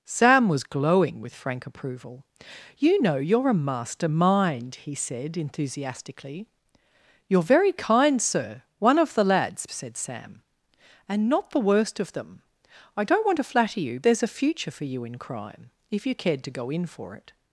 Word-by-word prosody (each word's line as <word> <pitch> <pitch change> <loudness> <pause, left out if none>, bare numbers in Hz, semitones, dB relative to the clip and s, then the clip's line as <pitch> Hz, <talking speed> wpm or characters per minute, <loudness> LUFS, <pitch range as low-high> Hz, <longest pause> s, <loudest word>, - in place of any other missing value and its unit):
Sam 245 -1 +6
was 140 -7 0
glowing 155 -2 +1
with 120 +2 -13
frank 125 -2 -8
approval. 125 0 -12 0.5
"You 350 +8 +4
know, 145 - +2
you're 230 - +2
a - - +3
master 140 - -3
mind!" 165 -7 +1
he 145 -2 -11
said, 145 +5 -6
enthusiastically. 140 - -8 0.8
"You're 185 -2 +4
very 340 - +5
kind, 255 +1 +3
sir!" 110 - -1 0.2
"One 250 +8 +5
of 325 -4 +2
the 215 -3 +3
lads!" 190 -1 +1
said - - -10
Sam. - - -9 0.6
"And 210 +3 -1
not 325 +8 0
the 300 - 0
worst 205 +1 +2
of - - -5
them! - - -12 0.5
I 210 - -1
don't 380 - +2
want 390 -4 +2
to 275 - -2
flatter 235 -3 0
you, 125 -6 -6
there's 235 0 +4
a 230 - -4
future 285 - -2
for 150 - -12
you 130 -3 -7
in 120 +1 -12
crime, 105 -1 -13 0.2
if 205 +1 -5
you 260 - -1
cared 165 - -3
to 140 - -10
go 125 -1 -8
in 170 +4 -3
for 160 - -14
it." - - -23
175 Hz, 180 wpm, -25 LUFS, -, 0.8 s, Sam